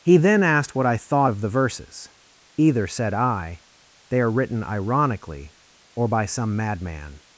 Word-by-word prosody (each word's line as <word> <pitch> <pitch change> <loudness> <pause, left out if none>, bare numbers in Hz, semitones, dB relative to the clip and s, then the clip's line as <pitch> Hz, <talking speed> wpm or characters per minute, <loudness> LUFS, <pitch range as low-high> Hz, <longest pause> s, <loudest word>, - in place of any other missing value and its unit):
He 180 +1 +8
then 200 +5 +5
asked 150 -6 +3
what 130 -1 0
I 120 -1 +2
thought 140 +3 +2
of 105 -4 -4
the 110 - -2
verses? 130 0 -3 0.5
"Either," 150 -10 +3
said 115 -5 -3
I, 100 -8 -2 0.5
"they 125 0 +2
are 115 -2 +1
written 120 -2 -2
ironically, 105 - -3 0.4
or 120 0 0
by 110 -1 0
some 110 0 -3
madman." 85 -9 -7
115 Hz, 165 wpm, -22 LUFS, 100-130 Hz, 0.5 s, He